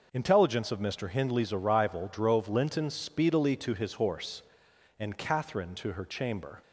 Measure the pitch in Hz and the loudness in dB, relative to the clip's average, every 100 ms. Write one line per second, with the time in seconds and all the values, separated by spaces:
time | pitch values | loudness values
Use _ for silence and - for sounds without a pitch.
0 | _ 127 120 202 170 117 107 101 101 - | _ -6 6 6 8 2 -2 -2 -2 -4
1 | 95 120 135 120 107 101 101 110 107 87 | -4 -2 0 0 0 0 2 4 4 -2
2 | 98 - 110 113 104 110 147 - 151 - | -8 0 2 2 2 0 0 -2 -4 -6
3 | - - 165 160 143 127 - 110 107 - | -8 0 2 4 2 0 -2 -2 -4 0
4 | 107 80 - - - _ _ _ _ _ | -2 -2 -10 -12 -16 _ _ _ _ _
5 | 104 98 - 156 - 104 87 92 110 92 | -8 -6 -2 -2 -2 -8 -8 -8 -8 -6
6 | 92 - 123 104 73 - _ | -8 -6 -4 -4 -8 -16 _